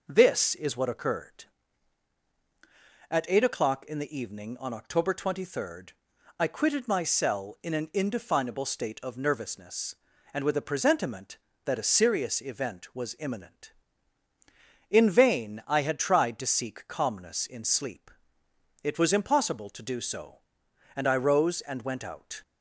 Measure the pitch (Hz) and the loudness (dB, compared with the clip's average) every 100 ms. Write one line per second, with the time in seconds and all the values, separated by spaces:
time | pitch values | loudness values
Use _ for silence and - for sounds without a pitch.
0 | - 143 247 - - - 147 123 127 113 | 2 8 8 6 -2 -2 -4 -2 -2 -2
1 | 139 95 73 - - _ _ _ _ _ | -2 -4 -6 -20 -20 _ _ _ _ _
2 | _ _ _ _ _ _ _ _ - _ | _ _ _ _ _ _ _ _ -20 _
3 | - 165 160 196 247 - 143 135 - 151 | -2 -2 2 2 2 2 0 0 -6 -8
4 | 147 147 110 104 104 123 131 110 _ 170 | -6 -6 -6 -8 -10 -8 -8 -8 _ 0
5 | 170 185 196 185 185 131 95 85 92 _ | 0 -2 -4 -4 -6 -6 -8 -10 -18 _
6 | _ _ - - 165 - 302 285 233 190 | _ _ -20 -2 -2 2 0 0 0 0
7 | 160 - 143 101 98 - 170 156 160 202 | 0 0 2 0 -4 -10 -4 -4 -2 -2
8 | 196 220 - 151 127 113 135 - 113 113 | 0 -2 0 0 0 -4 -6 -4 -6 -6
9 | 131 117 143 123 104 - 90 - - - | -10 -2 0 0 -4 -12 -12 -10 -10 -12
10 | _ _ _ 143 143 143 - 143 262 311 | _ _ _ -2 0 0 -2 2 2 2
11 | 156 95 98 - _ _ - 120 - - | -2 -6 -12 -20 _ _ -4 -2 0 4
12 | 226 196 117 - 131 113 127 90 - 127 | 4 2 -2 -4 -6 -4 -6 -6 -12 -8
13 | 117 - 147 113 82 _ - _ _ _ | -8 -6 -6 -6 -10 _ -20 _ _ _
14 | _ _ _ _ _ _ - _ _ 214 | _ _ _ _ _ _ -20 _ _ 6
15 | 226 175 254 151 107 104 - 151 143 160 | 6 8 6 4 -4 -12 0 0 2 -4
16 | - 180 120 113 127 - 117 - - - | 4 4 4 0 -4 -2 -4 -10 -12 -2
17 | 143 98 90 - - 123 110 - 139 87 | -2 -2 -10 -8 -8 -8 -4 -2 -4 -10
18 | - - _ _ _ _ _ _ 147 147 | -20 -20 _ _ _ _ _ _ -6 2
19 | 165 208 196 285 - 123 104 - 117 123 | 2 2 4 2 2 -4 -8 -12 -6 -6
20 | - 98 76 - _ _ _ _ _ - | -4 -8 -10 -18 _ _ _ _ _ -4
21 | 135 131 139 143 165 170 - 131 117 131 | 0 2 4 4 4 -2 -8 -8 -6 -6
22 | 104 76 _ - _ _ | -8 -12 _ -16 _ _